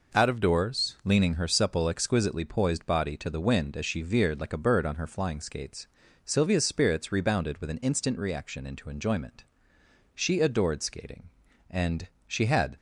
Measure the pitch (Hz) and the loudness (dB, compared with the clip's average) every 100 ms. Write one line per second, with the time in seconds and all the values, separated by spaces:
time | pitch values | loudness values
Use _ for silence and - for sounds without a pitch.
0 | _ 104 120 120 98 85 104 127 - - | _ 2 2 4 4 4 2 -2 -4 -2
1 | 95 101 90 82 85 - 101 87 82 85 | 2 4 4 2 0 2 2 2 0 0
2 | - 123 101 82 80 - 92 82 - 82 | 0 2 2 -2 -4 0 2 0 0 0
3 | 73 73 85 78 95 110 71 73 76 82 | 0 -4 -6 -2 2 2 0 -6 -6 -6
4 | 82 117 90 73 78 78 120 110 76 73 | 0 2 2 0 -6 -2 2 2 0 -4
5 | 80 - 95 73 - - 67 - - _ | -6 -4 -4 -4 -8 -10 -10 -12 -18 _
6 | _ _ - - 156 196 - - 123 80 | _ _ -2 0 4 2 2 2 2 2
7 | - 98 95 104 78 73 78 80 131 143 | 0 0 2 0 -2 -6 -6 -2 -2 0
8 | 131 117 98 78 - 71 67 67 73 73 | -2 -2 -4 -4 -8 -12 -10 -10 -10 -4
9 | 104 113 64 - _ _ _ _ _ _ | -2 -2 -4 -14 _ _ _ _ _ _
10 | _ - - 180 156 113 90 73 - - | _ -6 0 2 2 2 2 0 -6 -10
11 | - - - _ _ _ _ 92 87 82 | -14 -16 -18 _ _ _ _ 0 0 0
12 | - _ _ - 113 147 73 65 | -6 _ _ -2 2 2 0 -4